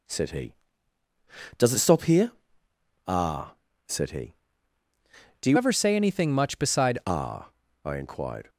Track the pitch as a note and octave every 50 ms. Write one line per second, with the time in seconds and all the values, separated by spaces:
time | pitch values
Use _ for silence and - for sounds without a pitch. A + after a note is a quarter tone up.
0 | _ _ - - D#2+ - - C#2+ B1+ A1+ - _ _ _ _ _ _ _ _ _
1 | _ _ _ _ _ _ - - - - - _ A#2 A#2 C3 - - - E3+ D#3+
2 | - - E3 F3 G#3+ A#3+ - _ _ _ _ _ _ _ _ _ _ _ _ _
3 | _ - F#2 F2+ F2 D#2+ D#2 C#2 D2+ - - _ _ _ _ _ _ - - -
4 | D2 C2+ - C#2 A#1 A1 _ _ _ _ _ _ _ _ _ _ _ _ _ _
5 | _ _ - - - _ _ _ - C3 C#3 B3+ B3 C4+ A3 - - G#3 G#3 G#3
6 | G#3 G3+ - - F3 D3+ C#3 C3+ C#3+ - - _ D3 - - D3+ C3 B2+ B2 B2
7 | _ - F2+ D2+ C2+ A#1 G#1+ G1+ - - _ _ _ _ _ _ _ D2+ C#2+ C#2
8 | C2+ C2 - - C#2 B1+ A#1 G#1+ - - _